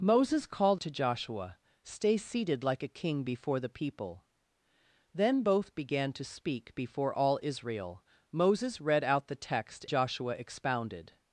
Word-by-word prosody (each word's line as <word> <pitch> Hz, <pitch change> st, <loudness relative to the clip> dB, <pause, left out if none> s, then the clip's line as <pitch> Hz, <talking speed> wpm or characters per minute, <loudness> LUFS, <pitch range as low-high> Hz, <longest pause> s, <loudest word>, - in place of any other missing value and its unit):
Moses 265 Hz, +8 st, +5 dB
called 195 Hz, -2 st, +4 dB
to 165 Hz, -, -5 dB
Joshua, 115 Hz, -8 st, -2 dB, 0.2 s
"Stay 215 Hz, +1 st, +2 dB
seated 210 Hz, -, -1 dB
like 130 Hz, +1 st, 0 dB
a -, -, -4 dB
king 150 Hz, -5 st, -3 dB
before 130 Hz, +2 st, -1 dB
the 130 Hz, -1 st, -4 dB
people!" 110 Hz, -, -7 dB, 0.9 s
Then 235 Hz, +9 st, +4 dB
both 200 Hz, -4 st, +3 dB
began 140 Hz, -2 st, -1 dB
to 140 Hz, -, -8 dB
speak 125 Hz, -2 st, -6 dB
before 135 Hz, +2 st, -2 dB
all 140 Hz, 0 st, +3 dB
Israel; 110 Hz, -10 st, -6 dB, 0.3 s
Moses 200 Hz, +6 st, +3 dB
read 150 Hz, 0 st, +4 dB
out 140 Hz, +1 st, +2 dB
the 140 Hz, -, -5 dB
text -, -, -5 dB
Joshua 125 Hz, -1 st, +1 dB
expounded. 115 Hz, -, -4 dB
140 Hz, 145 wpm, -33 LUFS, 125-185 Hz, 0.9 s, Moses